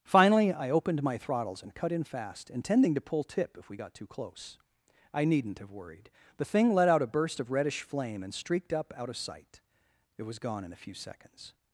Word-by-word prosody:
Finally, 195 +2 +8
I 135 -7 -5
opened 160 0 +1
my 130 -4 0
throttles 110 -7 -5
and 100 +1 -16
cut 170 +9 -4
in 170 -1 -1
fast, 135 -3 -10
intending 175 - +3
to 140 - -1
pull 155 -2 -3
tip - - -4
if - - -19
we - - -13
got - - -12
too - - -15
close. 60 +1 -12 0.6
I 145 +1 0
needn't 140 - +1
have 100 -1 -16
worried. 85 -5 -16 0.3
The 145 - -3
thing 215 +1 +4
let 180 -1 +6
out 160 -4 +6
a 130 - -1
burst 155 +4 -1
of 130 -2 -5
reddish 140 +1 0
flame 115 -9 -6
and 95 - -11
streaked 175 0 -3
up 155 -1 -3
out 120 0 -8
of 120 - -8
sight. - - -10 0.6
It 110 - -9
was 110 0 -10
gone 110 -6 -6
in 85 - -13
a - - -17
few - - -15
seconds." - - -15
140 Hz, 225 wpm, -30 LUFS, 110-165 Hz, 0.6 s, Finally